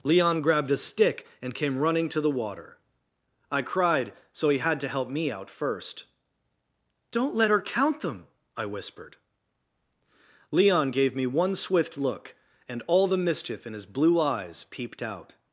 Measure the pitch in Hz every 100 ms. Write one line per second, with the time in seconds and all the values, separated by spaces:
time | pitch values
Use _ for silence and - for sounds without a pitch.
0 | - 170 170 165 147 151 135 139 - -
1 | 196 - - - 127 - 143 131 156 165
2 | 165 160 151 131 107 92 78 - _ _
3 | _ _ _ _ _ 139 135 185 180 151
4 | 113 - _ - 151 139 160 151 135 135
5 | 123 143 156 101 98 - 143 98 - -
6 | - _ _ _ _ _ _ _ _ _
7 | _ 233 269 220 220 208 - 214 294 -
8 | 170 98 82 _ _ - 107 101 - -
9 | - - _ _ _ _ _ _ _ _
10 | _ _ _ _ _ 160 202 175 135 127
11 | 135 127 127 139 185 190 - 185 156 -
12 | 135 98 - - _ _ - 120 - 180
13 | 190 185 175 156 - 107 117 107 95 98
14 | 160 170 147 117 90 82 - - 120 -
15 | 117 95 - _ _